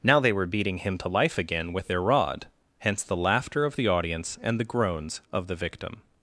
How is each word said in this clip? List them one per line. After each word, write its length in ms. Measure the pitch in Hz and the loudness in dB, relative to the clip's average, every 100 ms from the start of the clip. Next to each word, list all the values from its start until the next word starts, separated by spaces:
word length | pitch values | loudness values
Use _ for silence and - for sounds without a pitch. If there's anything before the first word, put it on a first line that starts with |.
Now 160 | 117 147 | 6 6
they 140 | 127 | 6
were 120 | 98 | 2
beating 340 | 90 104 98 90 | 0 0 0 -2
him 180 | 101 92 | -2 -2
to 100 | 90 | 0
life 280 | 95 156 - | 2 2 0
again 360 | 85 82 85 | -2 -4 -2
with 160 | 92 - | -6 -2
their 140 | 90 | 0
rod; 460 | 92 139 73 - - _ _ _ | 2 2 2 -4 -12 _ _ _
hence 240 | 110 101 | -2 -2
the 140 | - 90 | -2 0
laughter 480 | 90 113 - 143 | 2 2 0 -2
of 100 | 147 | -2
the 120 | 139 113 | 0 2
audience 520 | 87 82 82 82 - | 2 0 -4 -6 -6
and 180 | 110 117 | -4 -2
the 60 | |
groans 560 | 113 120 104 82 78 - _ | -2 0 0 0 -6 -12 _
of 140 | 92 90 | -6 -4
the 80 | |
victim. 460 | 90 85 - 87 - _ _ | -6 -6 -6 -12 -12 _ _